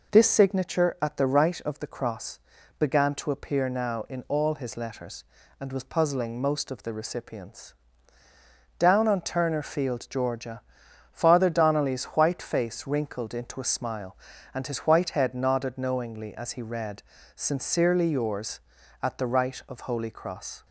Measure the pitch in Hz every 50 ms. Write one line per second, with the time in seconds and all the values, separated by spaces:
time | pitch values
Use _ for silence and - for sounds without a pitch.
0 | _ _ - 226 226 - - - 196 190 - 185 180 - - 185 175 175 - _
1 | - 151 - - 139 131 131 143 156 175 175 - - 151 143 - - - - -
2 | 139 120 113 110 - - - _ _ _ _ - - _ _ _ 156 135 151 143
3 | 143 143 143 - - 156 139 - - - 147 139 131 131 127 127 123 123 117 113
4 | - _ 135 127 - _ 143 147 151 156 151 - 131 117 - 117 117 113 - -
5 | 87 87 - - - _ _ _ - _ _ _ 139 135 131 131 - _ - 170
6 | 160 147 143 131 120 113 117 120 131 139 147 147 - - 135 - - 117 110 107
7 | 107 - - 120 - - 113 104 92 101 - - - - _ _ _ _ _ _
8 | _ _ _ _ _ - _ - - - _ _ _ _ _ _ 175 175 190 214
9 | 226 220 202 185 - - - 180 170 165 160 151 143 - - 151 139 131 123 120
10 | - _ - 135 127 123 120 113 - 117 113 110 _ _ _ - - - - -
11 | - _ _ - - 165 170 175 185 180 160 175 160 156 156 156 143 135 131 127
12 | - - - 156 156 170 151 - - - - 139 120 113 - - - 135 143 147
13 | 151 - - - 117 107 - 120 - - - 135 123 - - - 123 117 113 107
14 | 98 92 - - - - - - - - - 135 131 - 135 - - - 156 170
15 | 180 - - 156 135 123 127 127 131 131 135 131 139 131 120 - 131 131 127 127
16 | 123 117 113 107 110 107 - - 120 - - 123 117 110 117 117 113 104 104 -
17 | _ _ - - - - _ - - - 147 131 - - - 170 170 175 180 180
18 | 170 170 151 131 117 110 104 101 110 - - - _ _ _ _ - - - _
19 | - 127 - - 131 120 123 127 127 131 127 - - - 123 - - - 123 117
20 | 113 113 - - - 104 92 95 - - - - _ _